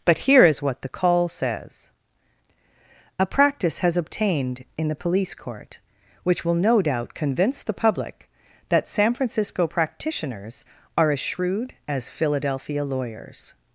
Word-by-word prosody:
But 170 -2 +4
here 270 -4 +8
is 155 -4 +4
what 140 -2 -3
the 135 - -7
Call 175 +1 +2
says: 170 - -4 1.3
A 190 - +3
practice 275 - +2
has 175 -1 +2
obtained 150 -8 -2
in 160 -1 -1
the 155 - -2
Police 185 +4 0
Court, - - -12 0.5
which 180 -1 +1
will 170 0 +1
no 210 +6 +4
doubt 125 -7 -3
convince 175 - 0
the 215 - -4
public 220 +2 -1 0.4
that - - +2
San 215 +3 +3
Francisco 215 -8 0
practitioners 150 - -2 0.3
are 160 -2 +4
as 145 -2 0
shrewd 190 - -2
as 135 -4 -2
'Philadelphia 145 -1 -2
lawyers.' 130 -5 -6
170 Hz, 140 wpm, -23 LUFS, 140-200 Hz, 1.3 s, here